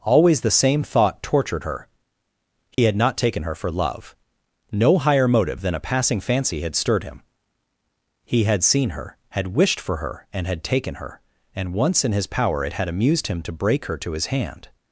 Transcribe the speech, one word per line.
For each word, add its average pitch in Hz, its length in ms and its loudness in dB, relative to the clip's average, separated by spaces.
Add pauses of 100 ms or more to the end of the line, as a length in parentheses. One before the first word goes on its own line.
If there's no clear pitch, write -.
Always 151 380 6
the 110 100 0
same 143 320 2
thought 107 400 2
tortured 131 420 -2
her 69 260 -8 (840)
he 123 140 2
had 104 120 4
not 120 220 0
taken 110 240 0
her 80 140 -4
for 87 160 -4
love. 80 420 -4 (580)
No 117 260 4
higher 139 280 4
motive 95 360 2
than 92 120 0
a 78 60 -4
passing 127 400 -2
fancy 120 420 -2
had 80 140 -6
stirred 110 260 0
him. - 200 -14 (1000)
He 120 200 2
had 101 180 2
seen 131 280 2
her, 71 260 -10 (140)
had 95 260 -4
wished 185 240 2
for 87 160 -4
her 73 360 -8
and 92 140 -4
had 87 160 -4
taken 127 340 -2
her, - 260 -14 (340)
and 92 180 -6
once 135 300 0
in 120 80 0
his 101 160 -2
power 85 360 -2
it 71 100 -6
had 92 140 -4
amused 113 380 0
him 87 180 -4
to 85 80 -8
break 104 340 -2
her 78 120 -6
to 85 140 -8
his 78 140 -4
hand. 117 420 -6 (240)